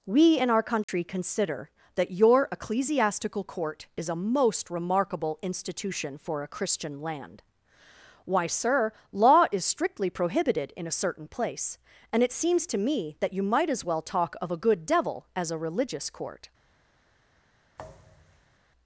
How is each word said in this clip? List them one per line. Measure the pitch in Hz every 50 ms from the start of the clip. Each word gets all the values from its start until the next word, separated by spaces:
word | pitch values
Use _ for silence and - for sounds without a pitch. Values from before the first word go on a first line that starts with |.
| _
We | 190 196 277 330 330 320 294
in | 254 247
our | 226 220
country | 220 - 240 214 208 - - 175 175
consider | - - 185 175 - - - 208 160 143 - 127 _ _ _ _ _ _
that | - 180 -
your | 185 175 220 226 240 262 277 -
Ecclesiastical | - - - - 214 247 277 277 302 269 220 208 190 - - 208 - 208 185
Court | - - 190 165 151 151 - - _ _ -
is | 165 165
a | 170
most | 165 185 214 247 285 269 226 185 - - -
remarkable | 170 170 170 175 185 196 196 190 - 160 165 156 156 _
institution | - 185 185 - - - 170 - - 196 180 - - 143 135
for | 151 _ - 156 143
a | 143 -
Christian | - - - - - - - 156 143 139
land. | 151 160 156 139 117 85 92 110 _ _ _ _ _ _ _ _ _ - - - - - - _ _
Why | - 185 185 170
sir, | 165 - - - 233 269 277 220 220 - - _ _
law | - 196 214 247 294 339 339 -
is | - 185 -
strictly | - - - 320 381 _ - 202 180
prohibited | _ - 180 170 180 311 349 285 - 156 139 - -
in | - 175
a | 165
certain | - - - 180 - - 151 -
place; | - - 233 170 131 - - - - _ _ _ - - - _ -
and | 226 247
it | 247
seems | - - - 339 349 339 - -
to | - 202
me | 202 262 311 247 165 151 151 _
that | - - 190
you | 190
might | 196 196 220 269 339 320
as | 262 - -
well | 175 165 160
talk | - - - 185 170 160 - -
of | 185 160
a | 175
good | 160 - 226 214 170 156
devil | 165 311 349 - - 127 - _ _ _
as | 185 175 156
a | 165 156
religious | 160 160 165 208 277 240 - 143 - -
court. | - - 151 113 76 - - - _ _ _ _ _ _ _ _ _ _ _ _ _ _ _ _ _ _ _ _ _ _ _ _ _ - - - - - - - - _ - _ _ _ _ _ _ _ _ _ _ _ _